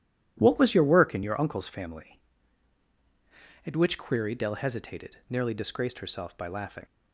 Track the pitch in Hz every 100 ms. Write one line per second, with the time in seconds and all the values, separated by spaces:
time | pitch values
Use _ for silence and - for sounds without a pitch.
0 | _ _ _ - 220 294 262 185 143 175
1 | 156 101 101 107 160 98 - - 87 80
2 | - _ _ _ _ _ _ _ _ _
3 | _ _ _ _ - _ - 147 175 -
4 | - 120 107 117 107 104 139 117 - 85
5 | - - _ 123 120 107 104 - 123 -
6 | 92 - 87 - 87 98 98 - - _
7 | _